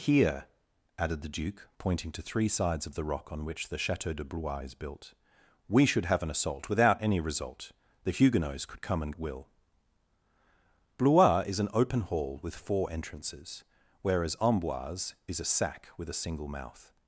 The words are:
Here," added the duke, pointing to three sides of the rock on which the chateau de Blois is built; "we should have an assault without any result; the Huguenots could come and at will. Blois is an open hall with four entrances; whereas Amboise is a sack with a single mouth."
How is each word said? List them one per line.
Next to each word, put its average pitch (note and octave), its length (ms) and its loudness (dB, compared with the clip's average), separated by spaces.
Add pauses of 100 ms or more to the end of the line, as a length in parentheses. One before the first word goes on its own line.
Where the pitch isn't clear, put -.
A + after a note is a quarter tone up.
Here," F#2 460 2 (500)
added D#2+ 240 -2
the D2+ 160 -8
duke, E2 400 -6
pointing E2+ 360 -2
to - 100 -10
three A2 240 0
sides E2+ 400 -2
of D2 80 -12
the E2 80 -4
rock D2+ 280 -4
on D2+ 140 -6
which - 240 -8
the - 80 -6
chateau F2 360 -4
de D2+ 100 -6
Blois D2 380 -6
is C2+ 140 -12
built; - 380 -12 (560)
"we B2 160 6
should A2 220 2
have F2+ 160 4
an E2 80 -2
assault C#2+ 400 -6
without G#2+ 320 6
any G#2 180 2
result; C#2+ 520 -6 (320)
the F#2 60 2
Huguenots F2 540 4
could - 160 -16
come E2+ 220 0
and D2+ 100 -4
at C#2+ 80 -8
will. C#2 300 -8 (1500)
Blois C3+ 500 6
is G2 140 -2
an G2+ 100 2
open B2 300 2
hall C#2+ 420 -4
with - 140 -8
four G2 340 -2
entrances; D2+ 720 -10 (380)
whereas F2 400 2
Amboise E2+ 720 -2 (140)
is F2 100 -4
a - 60 -6
sack - 500 -4
with E2 140 -8
a E2 100 -8
single D2+ 300 -6
mouth." C2+ 420 -12 (180)